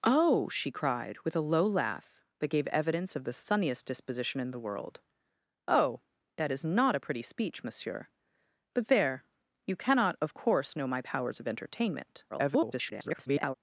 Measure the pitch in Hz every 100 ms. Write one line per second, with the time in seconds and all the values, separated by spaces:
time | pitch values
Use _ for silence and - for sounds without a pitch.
0 | 220 277 339 190 113 - 143 - 143 120
1 | 113 101 - 170 151 160 208 190 113 98
2 | - _ _ _ 147 151 135 156 156 165
3 | 180 135 131 127 - 208 165 123 - 127
4 | - 123 123 135 127 123 110 98 - -
5 | _ _ _ _ _ _ - 262 143 120
6 | _ _ _ - 151 135 160 196 262 147
7 | - 123 - - 202 - - - - 95
8 | - _ _ _ _ _ _ - 220 240
9 | 143 131 _ _ _ _ - 185 - 269
10 | 196 - 151 - - 170 139 151 131 127
11 | - 135 123 - 117 110 - - 226 101
12 | - - _ - 139 143 233 127 - 104
13 | - - - 143 143 131